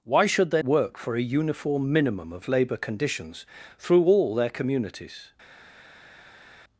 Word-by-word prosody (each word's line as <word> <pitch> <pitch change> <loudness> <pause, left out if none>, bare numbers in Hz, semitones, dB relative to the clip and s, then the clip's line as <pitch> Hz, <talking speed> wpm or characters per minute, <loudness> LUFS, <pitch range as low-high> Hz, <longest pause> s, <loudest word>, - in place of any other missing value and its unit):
Why - - +4
should 190 -3 +2
they 160 -1 +1
work 145 +4 0
for 120 -2 -6
a 120 - 0
uniform 145 +1 -2
minimum 105 - 0
of 90 +7 -15
labour 130 -1 +1
conditions 105 - -6 0.3
through 175 -1 +4
all 190 - +4
their 120 0 0
communities? 130 -8 -6
135 Hz, 135 wpm, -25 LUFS, 120-155 Hz, 0.3 s, Why